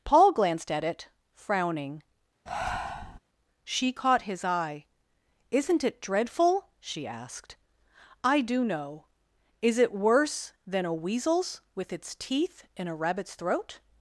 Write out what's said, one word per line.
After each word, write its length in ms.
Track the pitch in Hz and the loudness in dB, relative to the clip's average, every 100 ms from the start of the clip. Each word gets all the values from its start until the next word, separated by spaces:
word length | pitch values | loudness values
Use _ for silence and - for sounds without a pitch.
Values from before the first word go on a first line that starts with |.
Paul 280 | - 320 392 | 6 8 8
glanced 400 | 294 185 165 - | 6 0 0 -4
at 120 | 151 | -4
it 260 | 156 - - _ _ | -2 -6 -14 _ _
frowning. 640 | _ - 196 175 160 139 151 _ _ _ _ - - - - - - - - _ _ _ _ | _ -4 -2 0 -2 -6 -12 _ _ _ _ -10 -6 -4 -4 -6 -10 -14 -16 _ _ _ _
She 300 | - - 254 | -8 -2 -2
caught 300 | 254 262 247 | 0 2 2
his 200 | 202 220 | 0 -4
eye. 440 | 185 175 160 151 _ _ _ _ _ _ _ | -2 0 -2 -8 _ _ _ _ _ _ _
"Isn't 320 | - 190 330 | 0 2 2
it 180 | 254 - | 2 -4
dreadful?" 680 | - 196 240 - 339 381 - _ | -2 0 0 2 4 4 -4 _
she 280 | - 165 120 | -12 -8 -8
asked. 480 | 117 123 - - - _ _ _ _ - - | -10 -12 -14 -18 -20 _ _ _ _ -20 -4
"I 180 | 247 294 | 0 2
do 240 | 226 247 | 2 0
know! 400 | 233 160 143 151 _ _ _ _ _ _ | 0 -2 -6 -14 _ _ _ _ _ _
Is 180 | 233 226 | 0 4
it 140 | 247 | 2
worse 600 | 202 208 247 302 - - _ - | 4 6 6 4 -2 -10 _ -6
than 180 | 190 | -2
a 80 | 175 | -2
weasels 680 | 165 170 233 320 339 359 - _ | -2 -2 -2 2 2 0 -8 _
with 180 | - 180 | -10 -8
its 220 | 170 - | -8 -10
teeth 500 | - - 269 349 - - | -14 -4 -2 -2 -6 -20
in 120 | - 180 | -10 -8
a 80 | |
rabbit's 400 | 160 160 185 185 | -2 -2 -2 -6
throat? 460 | - 175 285 - - _ _ | -6 -2 -2 -4 -18 _ _